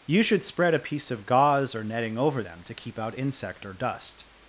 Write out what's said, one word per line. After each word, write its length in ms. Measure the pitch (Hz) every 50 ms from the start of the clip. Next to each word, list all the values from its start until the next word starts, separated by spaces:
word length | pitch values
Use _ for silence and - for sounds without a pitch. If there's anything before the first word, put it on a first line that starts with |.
| _
You 180 | - 151 202
should 220 | 220 - 220 175 -
spread 300 | - - - 175 175 160
a 60 | 147
piece 320 | - - 151 147 - -
of 140 | 127 107 101
gauze 500 | - 127 127 143 147 143 139 135 120 -
or 80 | 110 110
netting 340 | 107 110 117 117 110 110
over 260 | 117 135 156 139 127
them 200 | 101 87 82 85 87
to 100 | - 117
keep 240 | - - 117 - -
out 200 | 110 113 -
insect 480 | - 131 139 131 - - 92 90 - -
or 80 | 101 95
dust. 520 | 92 127 120 98 107 - - - - - - - - -